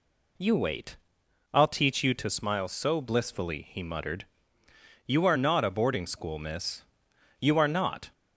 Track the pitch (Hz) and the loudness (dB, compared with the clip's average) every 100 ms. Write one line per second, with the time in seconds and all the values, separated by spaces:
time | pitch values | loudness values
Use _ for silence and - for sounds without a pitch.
0 | _ _ _ _ 190 196 87 73 - - | _ _ _ _ 0 2 0 -2 -10 -18
1 | _ _ _ _ _ 139 151 - 139 - | _ _ _ _ _ 4 4 4 2 2
2 | 135 123 107 - 104 104 92 - 143 165 | 0 0 -2 -2 -2 -2 -2 -2 -2 -2
3 | 123 117 - - 87 76 - - 85 80 | 0 0 0 -4 -4 -4 -8 -8 -6 -6
4 | 73 90 - _ _ _ _ - - - | -4 -8 -10 _ _ _ _ -20 -20 -18
5 | - 139 185 147 139 165 107 95 123 117 | 0 2 4 4 2 2 0 2 0 0
6 | 85 - 85 78 78 82 - - _ _ | -4 -6 -6 -6 -6 -6 -6 -10 _ _
7 | _ _ _ _ 131 151 147 170 160 - | _ _ _ _ 2 4 2 2 -2 -4
8 | - _ _ | -16 _ _